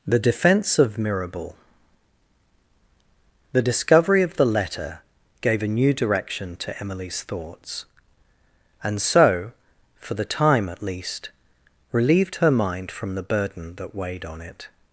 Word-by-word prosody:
THE 120 - +4
DEFENSE 180 - +3
OF 115 -8 +4
MIRABEL. 100 -5 -5 1.9
The 130 - +4
discovery 165 +10 +5
of 180 +1 -4
the 140 - +4
letter 105 -7 -3 0.4
gave 110 -3 +1
a 105 - -2
new 125 +7 +2
direction 100 -7 -3
to - - -7
Emily's 95 -3 -7
thoughts - - -9 1.0
and 105 -1 -3
so, 110 - +5 0.5
for - - -8
the 105 +1 -3
time 145 - +2
at 85 - -13
least, 95 -3 -7 0.6
relieved 165 +11 +3
her 165 -3 +4
mind 95 -7 -2
from 95 -4 -7
the 95 - -5
burden 95 -4 -4
that - - -11
weighed 90 -3 -7
on 80 0 -12
it. 85 - -15
105 Hz, 135 wpm, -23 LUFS, 95-135 Hz, 1.9 s, discovery